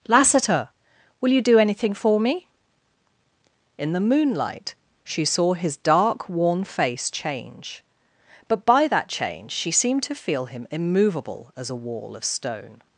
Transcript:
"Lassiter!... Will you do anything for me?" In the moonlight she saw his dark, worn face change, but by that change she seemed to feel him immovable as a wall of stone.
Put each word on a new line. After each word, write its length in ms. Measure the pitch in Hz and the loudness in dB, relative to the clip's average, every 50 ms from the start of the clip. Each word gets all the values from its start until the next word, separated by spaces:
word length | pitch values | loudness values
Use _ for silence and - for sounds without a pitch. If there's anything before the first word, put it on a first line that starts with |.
| _ | _
"Lassiter!... 600 | - 226 254 269 - - 269 - - 185 139 117 - _ _ _ _ _ _ _ _ _ _ | 4 4 4 6 6 4 2 4 4 0 0 0 -4 _ _ _ _ _ _ _ _ _ _
Will 120 | - 254 | 0 2
you 100 | 262 262 | 2 4
do 180 | 220 247 233 220 | 6 6 6 6
anything 340 | 214 208 202 - - 214 202 | 6 4 2 0 -2 -2 -2
for 260 | - - 220 214 214 | 0 2 2 4 4
me?" 280 | 220 240 311 359 _ _ _ _ _ _ _ _ _ _ _ _ _ _ _ _ _ _ _ _ _ _ _ _ _ _ _ | 2 0 0 -2 _ _ _ _ _ _ _ _ _ _ _ _ _ _ _ _ _ _ _ _ _ _ _ _ _ _ _
In 160 | - 143 151 170 | -6 -4 -2 -2
the 60 | 180 | 0
moonlight 760 | 202 220 262 302 311 277 220 147 123 - - - _ - - _ _ _ _ _ _ | 2 2 2 2 2 0 0 -2 -2 -4 -6 -10 _ -14 -16 _ _ _ _ _ _
she 220 | - - - 156 | -8 -6 -4 -2
saw 280 | 151 - - 175 175 185 | -2 0 0 0 0 0
his 240 | 165 180 160 143 | 0 -2 -4 -6
dark, 500 | _ _ 160 156 175 202 226 - - - | _ _ 4 4 4 4 2 -2 -4 -8
worn 360 | - 180 170 170 170 175 180 196 | -6 -2 0 0 0 0 -2 -4
face 460 | - - - 156 127 120 123 - - | -6 -2 -2 -2 -2 -2 -6 -8 -8
change, 760 | - - - 160 143 123 117 117 123 - - - - - _ _ _ _ _ _ _ _ _ _ - - _ | -8 -6 -6 -6 -6 -6 -10 -14 -18 -16 -16 -16 -18 -18 _ _ _ _ _ _ _ _ _ _ -20 -20 _
but 180 | _ 226 202 _ | _ -4 0 _
by 220 | 240 240 269 311 | 4 4 4 4
that 200 | 294 214 160 - | 2 0 -2 -2
change 440 | - - - 123 92 82 80 101 - | -4 -6 -6 -4 -6 -6 -10 -12 -10
she 200 | - - - 170 | -8 -6 -6 -2
seemed 320 | 160 - - 247 262 277 - | 0 0 0 2 0 -2 -2
to 120 | - 285 | -4 -10
feel 300 | - - - 151 131 131 | -8 -4 -4 -4 -4 -4
him 220 | 123 123 120 120 - | -8 -10 -14 -12 -8
immovable 800 | 151 165 170 170 180 190 208 214 175 151 - - 95 - 127 127 _ | -6 -4 -2 0 2 4 2 2 0 -2 -8 -8 -12 -12 -14 -16 _
as 140 | 135 127 117 | -12 -10 -10
a 60 | 127 | -10
wall 400 | 120 120 120 117 110 110 107 107 | -8 -8 -8 -8 -8 -10 -12 -12
of 100 | 107 - | -8 -8
stone. 580 | - - - - 131 113 104 101 110 107 117 _ _ _ | -8 -8 -6 -6 -8 -8 -8 -12 -18 -20 _ _ _ _